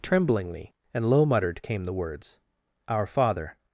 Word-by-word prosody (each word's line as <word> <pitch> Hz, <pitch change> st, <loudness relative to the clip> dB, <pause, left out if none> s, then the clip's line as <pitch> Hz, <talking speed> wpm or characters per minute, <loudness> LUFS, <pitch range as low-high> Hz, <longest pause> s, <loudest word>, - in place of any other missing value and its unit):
Tremblingly 110 Hz, -, 0 dB, 0.2 s
and 115 Hz, -2 st, 0 dB
low 145 Hz, +5 st, +6 dB
muttered 95 Hz, -, +1 dB
came 105 Hz, -5 st, -5 dB
the 90 Hz, -, -5 dB
words: 85 Hz, -6 st, -8 dB, 0.5 s
"Our -, -, 0 dB
father -, -, 0 dB
105 Hz, 145 wpm, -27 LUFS, 90-125 Hz, 0.5 s, low